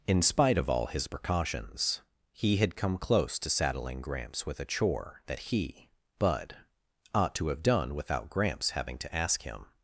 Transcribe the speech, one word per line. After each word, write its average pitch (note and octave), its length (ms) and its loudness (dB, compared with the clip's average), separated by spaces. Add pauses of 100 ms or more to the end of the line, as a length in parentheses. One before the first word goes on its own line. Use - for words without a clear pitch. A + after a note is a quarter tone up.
In F#2 140 6
spite C3 360 6
of C2 120 2
all A#1+ 180 2
his - 200 -4
precautions, - 960 -2 (300)
he G#2 240 2
had G2 200 2
come F#2 220 0
close - 420 2
to - 100 -6
saddling B1+ 500 -2
Gramps C2 460 -6
with D2+ 140 -6
a C#2+ 60 -4
chore - 600 -2
that C2 140 -4
he, - 500 -2 (280)
Bud, F2 380 0 (580)
ought F#2+ 220 2
to D#2+ 140 0
have D2 120 -2
done E2+ 320 2
without C#2+ 360 -4
Gramps' F#2+ 420 0
having B1 260 -4
to - 160 -10
ask - 280 0
him. G#1 280 -10 (140)